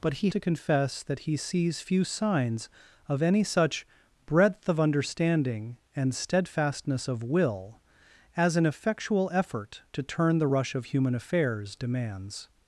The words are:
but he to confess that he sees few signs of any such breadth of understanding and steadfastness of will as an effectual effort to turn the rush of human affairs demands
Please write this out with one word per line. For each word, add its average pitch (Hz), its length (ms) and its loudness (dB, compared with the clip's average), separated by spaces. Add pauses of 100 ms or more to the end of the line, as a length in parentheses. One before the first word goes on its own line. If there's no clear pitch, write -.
but 156 140 -2
he 202 140 0
to 202 100 -2
confess 147 640 0
that 139 160 -4
he 151 160 -2
sees 170 460 -2
few 185 240 2
signs 127 640 -2 (380)
of 139 140 0
any 190 220 4
such - 420 0 (400)
breadth 185 420 4
of 160 120 0
understanding 143 960 0 (180)
and 131 200 0
steadfastness 147 920 -2
of 117 140 -4
will 117 600 -2 (560)
as 170 180 2
an 165 100 4
effectual 190 680 0
effort 156 500 -4 (120)
to 143 80 -4
turn 165 380 2
the 151 80 2
rush 135 280 0
of 127 120 -4
human 131 280 0
affairs 117 640 -2
demands 113 720 -6 (200)